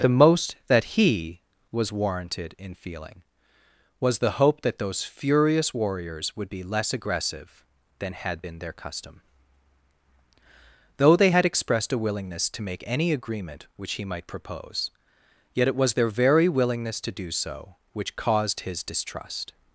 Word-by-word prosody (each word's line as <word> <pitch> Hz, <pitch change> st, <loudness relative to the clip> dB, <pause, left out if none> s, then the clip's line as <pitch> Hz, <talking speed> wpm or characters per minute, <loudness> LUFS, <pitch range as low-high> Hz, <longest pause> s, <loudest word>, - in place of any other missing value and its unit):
The 130 Hz, -, +6 dB
most 155 Hz, +7 st, +7 dB
that 115 Hz, -, +4 dB
he 85 Hz, -, +2 dB, 0.3 s
was 115 Hz, -2 st, -1 dB
warranted 90 Hz, -5 st, -4 dB
in 95 Hz, -1 st, -12 dB
feeling 85 Hz, -1 st, -13 dB, 0.8 s
was 125 Hz, -3 st, +2 dB
the 140 Hz, -, -1 dB
hope 150 Hz, +2 st, +5 dB
that 125 Hz, -, -2 dB
those 100 Hz, -4 st, -2 dB
furious 150 Hz, +1 st, +2 dB
warriors 90 Hz, -8 st, -4 dB
would 105 Hz, -3 st, -7 dB
be 95 Hz, -2 st, -9 dB
less 110 Hz, +4 st, -1 dB
aggressive -, -, -4 dB, 0.4 s
than -, -, -6 dB
had 85 Hz, -2 st, -6 dB
been 85 Hz, -2 st, -12 dB
their -, -, -8 dB
custom. -, -, -11 dB, 1.8 s
Though 155 Hz, +5 st, +9 dB
they 190 Hz, -1 st, +6 dB
had 180 Hz, 0 st, +5 dB
expressed 135 Hz, -8 st, +1 dB
a -, -, +1 dB
willingness 100 Hz, -6 st, -2 dB
to 110 Hz, -, -9 dB
make 90 Hz, -3 st, -7 dB
any 155 Hz, +8 st, +1 dB
agreement 105 Hz, -, -8 dB
which -, -, -5 dB
he 105 Hz, -, -6 dB
might 90 Hz, -3 st, -7 dB
propose, -, -, -6 dB, 0.6 s
yet 125 Hz, +1 st, +3 dB
it 135 Hz, -, 0 dB
was 130 Hz, -4 st, +3 dB
their 115 Hz, -1 st, +2 dB
very 140 Hz, -, +5 dB
willingness 120 Hz, -5 st, -1 dB
to -, -, -6 dB
do 90 Hz, -5 st, -9 dB
so 85 Hz, -, -4 dB, 0.2 s
which -, -, -6 dB
caused 105 Hz, -2 st, +1 dB
his 90 Hz, -2 st, -6 dB
distrust. -, -, -5 dB
110 Hz, 155 wpm, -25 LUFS, 90-135 Hz, 1.8 s, Though